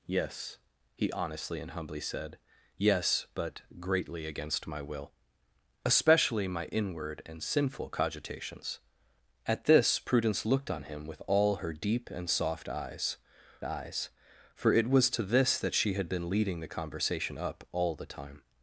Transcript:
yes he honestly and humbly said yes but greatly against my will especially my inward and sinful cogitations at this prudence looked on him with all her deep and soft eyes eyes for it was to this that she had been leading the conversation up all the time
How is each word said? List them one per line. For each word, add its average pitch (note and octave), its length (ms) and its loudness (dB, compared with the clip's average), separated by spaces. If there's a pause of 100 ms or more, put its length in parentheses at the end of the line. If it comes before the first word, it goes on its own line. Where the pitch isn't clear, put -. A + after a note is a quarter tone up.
yes - 520 -2 (380)
he G#2 160 0
honestly E2 480 -4
and D#2 120 -6
humbly D#2 280 -6
said D2+ 380 -6 (400)
yes G2 580 2
but E2+ 260 -4 (180)
greatly F2 460 -2
against D#2 400 -4
my D2 160 -4
will C#2+ 320 -6 (720)
especially B2 640 4
my F2 180 -2
inward D#2+ 600 -2
and E2 180 -10
sinful C#3 460 0
cogitations - 880 -4 (680)
at - 200 0
this D3+ 340 6
prudence A2+ 460 2
looked C3+ 240 2
on D2+ 140 -2
him D2+ 220 -6
with E2 200 -8
all G2+ 300 4
her E2+ 180 -4
deep G#2 360 -2
and F2+ 200 -4
soft D#2+ 380 -2
eyes - 500 -6 (460)
eyes - 480 -6 (440)
for G#2+ 180 4
it A2+ 160 4
was C3 220 6
to - 120 -2
this B2 360 2
that F#2 140 -2
she G#2 200 2
had F#2 140 0
been F2 220 -2
leading G2 300 2
the D#2+ 80 -6
conversation D#2+ 680 -4
up - 340 -6
all F2 240 0
the - 100 -8
time - 380 -12 (200)